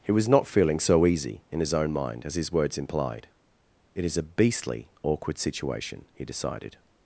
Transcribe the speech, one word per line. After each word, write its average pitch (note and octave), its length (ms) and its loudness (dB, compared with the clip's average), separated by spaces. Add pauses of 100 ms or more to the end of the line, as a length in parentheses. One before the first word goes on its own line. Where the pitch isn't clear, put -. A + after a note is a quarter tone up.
He - 100 -4
was G#2+ 160 2
not C#3 200 4
feeling D#2 320 4
so E2+ 260 6
easy C#2+ 460 0
in D#2 80 -4
his D#2+ 140 -2
own D#2 180 0
mind C2 340 -4
as D2+ 100 -8
his D#2+ 160 -4
words D#2 260 0
implied. C#2 500 -4 (680)
It F2+ 120 -4
is E2 120 -2
a E2 60 -2
beastly D#2 640 0 (140)
awkward D2+ 340 -2
situation, - 680 -6 (100)
he - 100 -10
decided. - 520 -8 (280)